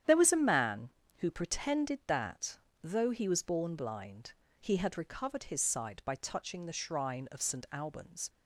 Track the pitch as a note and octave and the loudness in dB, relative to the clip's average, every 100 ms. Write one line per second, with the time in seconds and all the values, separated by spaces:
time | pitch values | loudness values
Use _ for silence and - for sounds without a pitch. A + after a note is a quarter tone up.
0 | - D#4+ F4 E4 C#4 D3 A#2 G#2 B2 _ | 6 8 8 8 6 4 4 -2 -8 _
1 | _ _ F3 - F3 - C#4 D4 D4 C#4 | _ _ -2 -2 -4 -2 0 0 0 -2
2 | - C#3+ G#2+ - - - _ _ D#3+ G#3 | 0 0 -2 -6 -10 -10 _ _ -4 0
3 | A#3+ A#3 G3 F3 - E3+ E3+ D#3+ A#2+ G#2+ | 0 0 2 2 2 -2 0 -4 -4 -4
4 | G2 G2+ - - _ _ - F#3+ F#3 - | -8 -14 -16 -20 _ _ 0 2 2 -4
5 | D#3+ - C4+ C4+ - D3 - C3 A2+ G2 | -8 -6 -6 -6 -6 -2 0 0 -6 -6
6 | - C3+ - F#3 - F3+ E3+ - - D3+ | -6 -6 -4 -6 -6 -8 -8 -6 -4 -2
7 | C3+ B2+ C3+ C3 - C3 - C#3+ D3+ - | -2 -4 -8 -4 -4 -4 -8 -8 -8 -8
8 | - - - _ | -14 -10 -10 _